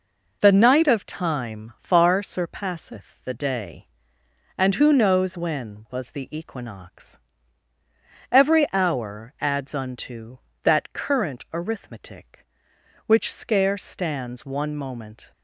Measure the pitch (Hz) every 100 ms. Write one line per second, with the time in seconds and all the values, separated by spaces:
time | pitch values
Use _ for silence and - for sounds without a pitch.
0 | _ _ _ _ 208 196 233 294 320 226
1 | - - 175 147 117 107 113 - - 175
2 | 170 190 196 - 170 - 196 170 - 214
3 | - _ - 123 143 127 95 - _ _
4 | _ _ _ _ _ - 190 196 302 277
5 | 208 185 185 175 170 147 113 104 110 127
6 | 123 143 131 156 - 131 120 98 92 _
7 | - - _ _ _ _ _ _ _ _
8 | _ - - 262 277 320 311 196 185 139
9 | 107 104 117 _ 147 143 139 143 131 123
10 | - 117 113 127 _ _ 165 151 - -
11 | - 277 170 127 - 170 180 220 - 113
12 | - 92 _ - _ _ _ _ _ _
13 | - 220 - - - 202 190 196 - -
14 | 170 143 123 123 135 135 151 147 139 120
15 | 107 107 - _